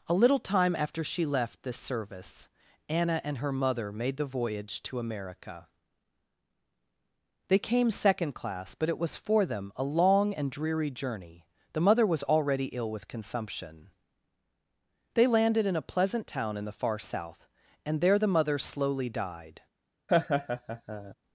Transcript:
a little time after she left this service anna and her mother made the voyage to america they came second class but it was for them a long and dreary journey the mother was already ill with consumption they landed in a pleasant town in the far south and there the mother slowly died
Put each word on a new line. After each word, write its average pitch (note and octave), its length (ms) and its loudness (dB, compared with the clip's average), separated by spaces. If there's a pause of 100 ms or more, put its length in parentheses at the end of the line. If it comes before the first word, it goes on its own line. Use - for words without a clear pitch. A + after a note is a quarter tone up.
a F3 60 2
little B3 260 6
time F3+ 360 2
after D3+ 280 -2
she E3 220 -2
left C3+ 380 -2
this B2 140 -4
service G#2 720 -8 (400)
anna E3 340 0
and C#3+ 140 -4
her C#3 140 -2
mother C3 400 0
made B2 260 -2
the D3 80 -2
voyage A#2 580 -4
to B2+ 160 -6
america G2 680 -8 (1800)
they G3 120 4
came A#3+ 320 2
second F3+ 420 0
class F#2+ 420 -8
but D#3+ 140 0
it E3 80 -2
was E3 180 -4
for G#3+ 300 2
them G2+ 300 -6
a C3+ 80 -4
long F#3+ 500 2
and C#3 180 -2
dreary D#3 380 -2
journey G2 580 -8 (260)
the D#3 80 0
mother G#3+ 240 6
was E3+ 180 0
already C#3+ 420 2
ill A#2 260 -4
with G#2+ 160 -6
consumption G2 840 -8 (1200)
they A#3 140 6
landed A3+ 380 4
in F#3+ 100 2
a D#3+ 60 0
pleasant F#3+ 460 0
town A2 300 -2
in G#2 80 -4
the G#2+ 60 -6
far A2 260 -2
south E2+ 500 -8 (380)
and D#3 140 -2
there F#3+ 200 6
the G#3 80 2
mother D3+ 320 2
slowly C#3 500 -2
died E2+ 520 -8 (1700)